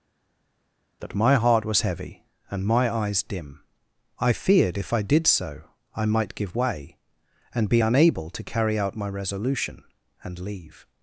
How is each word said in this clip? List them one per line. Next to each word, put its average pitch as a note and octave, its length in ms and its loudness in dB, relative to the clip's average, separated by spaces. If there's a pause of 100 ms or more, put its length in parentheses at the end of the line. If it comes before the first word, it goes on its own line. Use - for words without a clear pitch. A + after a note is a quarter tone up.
(1000)
That - 140 -10
my A2+ 200 4
heart A2+ 300 2
was G#2+ 160 0
heavy, F2 440 -6 (240)
and F#2+ 160 -4
my A#2 240 2
eyes G#2 340 -2
dim; D2+ 400 -10 (560)
I A#2+ 140 2
feared A2+ 440 2
if G2 160 -4
I A2 80 0
did C#3+ 260 2
so D2+ 360 -2 (320)
I G#2+ 100 0
might G#2+ 300 0
give G2 200 -4
way, G#2 420 -2 (560)
and A2 160 0
be A#2 120 4
unable A2+ 520 4
to - 120 -12
carry A2 360 0
out G2 160 -2
my G#2 140 -4
resolution, G2 760 -4 (380)
and F2+ 160 -8
leave. F2+ 480 -10 (160)